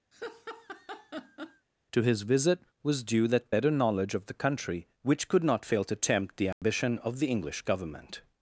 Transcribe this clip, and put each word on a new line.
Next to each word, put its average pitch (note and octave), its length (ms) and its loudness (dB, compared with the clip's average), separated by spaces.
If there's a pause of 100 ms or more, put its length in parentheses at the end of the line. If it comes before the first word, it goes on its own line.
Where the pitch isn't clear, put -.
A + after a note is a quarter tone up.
(1900)
To A#2+ 100 4
his A2+ 200 2
visit C3+ 380 2 (240)
was C#3+ 180 0
due A2+ 260 4
that A#2+ 220 0
better B2 240 2
knowledge G#2+ 420 2
of G2 120 -4
the - 140 -14
country B2 480 -2 (160)
which C#3+ 260 2
could F3+ 140 4
not B2+ 220 2
fail G2+ 200 2
to G#2 100 -4
tempt G2 400 0
the F#2+ 140 0
ambition A2+ 480 0
of B2 220 -6
the D3 80 0
English G2+ 340 -2
Government. F#2 600 -4 (200)